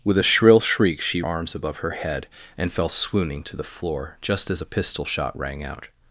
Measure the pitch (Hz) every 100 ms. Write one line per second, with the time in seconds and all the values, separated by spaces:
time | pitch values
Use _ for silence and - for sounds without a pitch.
0 | 101 95 - - 113 113 - - 101 78
1 | - 90 87 82 82 80 76 73 82 -
2 | 82 69 - - - - 90 - 82 -
3 | - 104 82 71 - 67 - - 87 73
4 | 67 - - 98 - 92 - - 92 -
5 | 80 - 69 67 67 69 69 67 - _
6 | _